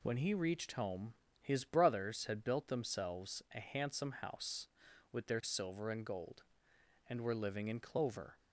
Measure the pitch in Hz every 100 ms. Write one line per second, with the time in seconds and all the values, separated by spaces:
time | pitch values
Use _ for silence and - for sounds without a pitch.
0 | 120 120 170 208 165 170 - - 104 92
1 | 110 - _ _ - 135 - 160 175 101
2 | 98 110 - 107 120 131 - 127 113 -
3 | 92 90 95 - - 120 - 135 143 -
4 | 143 127 - - - - - _ - -
5 | - 120 - 117 - - 92 98 110 110
6 | 107 95 82 - - _ _ - - -
7 | - 120 117 113 104 101 107 113 - 143
8 | 147 107 73 - _